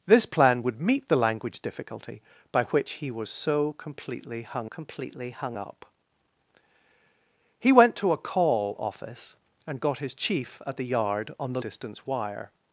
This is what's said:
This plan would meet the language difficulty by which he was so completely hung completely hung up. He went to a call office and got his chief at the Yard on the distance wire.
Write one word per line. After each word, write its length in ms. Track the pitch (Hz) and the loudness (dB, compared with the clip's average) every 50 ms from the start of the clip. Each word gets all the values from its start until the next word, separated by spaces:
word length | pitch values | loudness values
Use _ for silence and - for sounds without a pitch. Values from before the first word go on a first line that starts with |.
| _ | _
This 180 | - 208 247 - | 6 6 6 6
plan 380 | - - 165 139 127 123 123 113 | 0 4 6 6 6 6 4 0
would 180 | 123 110 113 | -4 -4 0
meet 260 | 160 208 262 277 - | 0 0 0 0 2
the 80 | - 160 | 0 2
language 460 | 131 117 113 110 110 - 117 - - | 4 4 2 0 -2 -6 -8 -10 -6
difficulty 600 | - 117 - - - - 117 113 - - 110 110 _ _ _ _ _ _ | -10 -8 -8 -8 -10 -10 -12 -12 -12 -14 -14 -16 _ _ _ _ _ _
by 120 | - 127 120 | 0 0 0
which 280 | - - 151 - - - | 2 0 0 0 -2 -8
he 180 | - 151 135 | -8 -8 -6
was 180 | 117 113 110 - | -6 -6 -6 -6
so 440 | - - - 156 147 147 147 151 151 | -8 -4 -2 0 0 0 0 -2 -4
completely 680 | - - 156 139 - - - 123 - - 123 117 117 | -10 -14 -14 -14 -12 -10 -10 -10 -10 -8 -10 -10 -10
hung 300 | 117 - - 131 113 | -10 -6 -6 -6 -6
completely 640 | 110 - - 156 - - - 135 - - - 123 123 | -6 -10 -12 -14 -12 -10 -10 -10 -10 -8 -10 -10 -10
hung 280 | 117 - 147 127 117 | -8 -8 -8 -6 -6
up. 280 | 104 98 - - _ - _ _ _ _ _ _ _ _ _ _ _ _ _ _ _ _ _ _ _ _ _ _ _ _ _ _ _ _ _ _ _ _ _ _ _ | -6 -8 -10 -12 _ -20 _ _ _ _ _ _ _ _ _ _ _ _ _ _ _ _ _ _ _ _ _ _ _ _ _ _ _ _ _ _ _ _ _ _ _
He 120 | - 254 | 4 8
went 240 | 269 247 233 233 226 | 10 10 10 8 6
to 160 | - 208 185 | 0 2 2
a 60 | 160 | 2
call 580 | - - - - 190 175 160 123 110 104 101 - - | 2 -2 -4 2 2 4 4 4 2 2 -2 -2 -4
office 560 | - 104 - - - 110 120 - - - - _ _ _ _ _ _ | -6 -6 -6 -6 -12 -12 -12 -12 -14 -16 -18 _ _ _ _ _ _
and 140 | 165 143 123 | -10 -6 -2
got 200 | - 147 135 - | -2 -2 -2 -2
his 140 | 147 127 - | -6 -8 -6
chief 480 | - - - 208 143 120 - - - - | -6 -4 -2 -2 -2 -2 -6 -12 -10 -8
at 120 | 139 131 | -8 -6
the 80 | - 131 | -6 -2
Yard 500 | 123 127 117 107 101 101 104 110 113 - - | 0 2 2 2 2 0 -2 -4 -6 -8 -8
on 120 | 139 127 | -6 -4
the 100 | 127 | -4
distance 480 | 127 120 107 - - - 110 104 - _ | -4 -4 -6 -8 -10 -12 -12 -12 -12 _
wire. 460 | 139 135 123 107 104 101 110 107 101 _ _ _ _ | -4 -4 -2 -2 -6 -6 -10 -12 -14 _ _ _ _